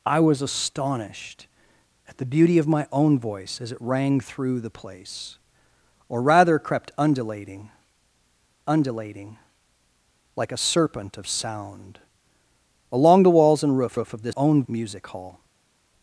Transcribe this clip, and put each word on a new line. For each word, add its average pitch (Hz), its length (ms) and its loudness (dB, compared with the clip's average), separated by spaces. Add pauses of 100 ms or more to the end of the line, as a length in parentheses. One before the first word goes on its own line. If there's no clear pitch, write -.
I 147 140 2
was 156 220 2
astonished 131 1040 -8 (600)
at - 80 -20
the 139 80 -6
beauty 165 320 4
of 151 100 2
my 151 240 0
own 143 280 4
voice 104 420 -10
as 117 100 -10
it 123 80 -12
rang 135 400 -2
through 127 400 -6
the 113 120 -10
place, - 680 -18 (720)
or 120 140 -4
rather 165 340 6
crept - 400 -6
undulating 107 720 -4 (960)
undulating, 113 680 -4 (1000)
like 117 140 -4
a 123 80 -10
serpent 123 580 -2
of 101 100 -16
sound, 101 720 -10 (920)
along 170 300 6
the 185 80 8
walls 156 320 6
and 139 160 2
roof 120 180 -4
roof 113 180 -6
of 110 120 -14
this 120 120 -8
own 143 300 2
music 113 420 -8
hall. 92 320 -16 (640)